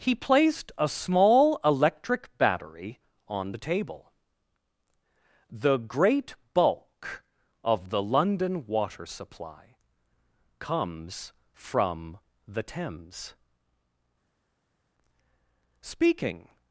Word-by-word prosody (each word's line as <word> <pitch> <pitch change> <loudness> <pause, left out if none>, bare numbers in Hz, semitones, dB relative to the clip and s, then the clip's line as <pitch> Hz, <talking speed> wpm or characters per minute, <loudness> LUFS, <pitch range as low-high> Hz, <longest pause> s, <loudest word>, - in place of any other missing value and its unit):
He 250 -1 +1
placed 295 +6 +3
a 150 - +2
small 225 - +5
electric 150 - +1
battery 85 +10 -1 0.3
on 100 -2 -6
the 100 - -9
table. 185 +6 -5 1.4
"The 135 +5 +2
great 165 - 0 0.2
bulk - - -1 0.4
of 105 -5 0
the 100 - -1
London 180 - 0
water 105 -2 -4
supply - - -15 0.8
comes 85 0 -6 0.2
from 80 +5 -4 0.3
the 110 +2 -6
Thames. 100 - -11 2.5
Speaking 335 +1 -1
140 Hz, 80 wpm, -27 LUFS, -, 2.5 s, small